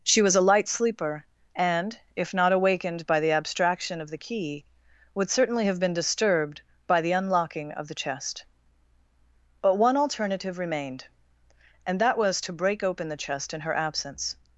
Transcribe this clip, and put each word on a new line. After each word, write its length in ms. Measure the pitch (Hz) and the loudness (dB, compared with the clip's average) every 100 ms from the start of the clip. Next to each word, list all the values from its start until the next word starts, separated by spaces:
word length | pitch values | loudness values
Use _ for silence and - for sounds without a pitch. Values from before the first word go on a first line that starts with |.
She 200 | - 220 | 4 4
was 120 | 202 | 6
a 60 | 180 | 6
light 260 | 185 208 202 | 6 6 4
sleeper, 580 | - 233 226 156 151 - _ _ | 0 0 0 -4 -6 -12 _ _
and, 460 | - 175 170 196 226 _ | -2 0 2 -2 -8 _
if 180 | - 180 | -6 -4
not 200 | 190 180 | 2 4
awakened 520 | 185 190 180 180 170 | 6 4 2 -2 -6
by 140 | 160 160 | 0 2
the 140 | 160 | 4
abstraction 640 | 156 151 - 175 180 - 170 | 2 0 0 2 2 -6 -8
of 100 | 151 | -8
the 80 | 156 | -12
key, 480 | - 233 156 147 _ _ _ _ _ | -8 -6 -6 -8 _ _ _ _ _
would 160 | 196 190 | -4 -2
certainly 360 | - 247 233 | 2 2 2
have 160 | 202 180 | 0 0
been 120 | 185 | 0
disturbed 680 | 175 165 - 220 170 151 147 _ _ - | 0 -2 0 2 2 0 -8 _ _ 0
by 140 | 170 | 0
the 100 | 165 | 2
unlocking 640 | 180 190 180 165 160 147 | -2 2 0 0 -6 -10
of 160 | - 151 | -10 -10
the 100 | 156 | -8
chest. 460 | 143 135 - - - _ _ _ _ _ _ _ _ _ _ _ | -6 -6 -8 -12 -18 _ _ _ _ _ _ _ _ _ _ _
But 140 | 196 | 0
one 220 | 190 233 269 | 4 4 4
alternative 600 | 294 - 208 190 190 180 | 0 -2 -4 -4 -6 -6
remained, 500 | 175 151 139 131 - _ _ _ _ _ _ _ | -4 -4 -6 -10 -16 _ _ _ _ _ _ _
and 140 | - 185 | -4 2
that 180 | 233 226 | 2 2
was 220 | 202 185 | 0 0
to 140 | - | -8
break 280 | 165 185 208 | -2 -2 0
open 280 | 190 180 160 | -4 -4 -8
the 80 | 151 | -8
chest 360 | - 139 - | -6 -6 -6
in 60 | 160 | -8
her 140 | 156 | -4
absence. 640 | 151 156 - 139 135 - - _ | -2 -2 -4 -10 -10 -10 -10 _